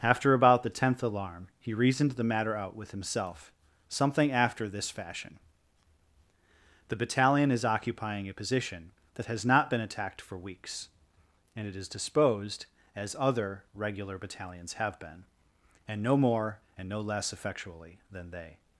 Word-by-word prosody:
After 125 +3 +6
about 125 -1 +8
the - - -3
tenth 130 0 +1
alarm 95 -5 -5
he 115 -3 -6
reasoned 130 +5 +4
the 125 -2 -4
matter 110 -1 +1
out 100 0 -7
with 105 -3 -13
himself 90 -4 -5 0.4
something 145 +1 +3
after 120 -3 +2
this 100 +1 -4
fashion: - - -10 1.5
'The - - -4
battalion 130 +4 +4
is 120 - +1
occupying 110 -3 -2
a - - -9
position 100 -5 -3 0.2
that 120 -3 -7
has 115 -1 -4
not 130 +2 +6
been 125 - 0
attacked 110 -3 -7
for 95 - -12
weeks, 95 0 -10 0.7
and 110 -2 -7
it 100 - -9
is 95 -1 -9
disposed 105 -3 +1 0.3
as 100 0 -6
other 115 -8 0
Regular 100 -2 -6
battalions 90 -3 -11
have - - -4
been, 80 +4 -16 0.6
and 110 -1 -5
no 130 +6 +4
more 110 -5 +2 0.2
and 95 0 -11
no 105 +1 -4
less 105 -1 -2
effectually 85 +2 -10
than 90 -2 -13
they. 85 -3 -13
105 Hz, 155 wpm, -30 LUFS, 95-120 Hz, 1.5 s, about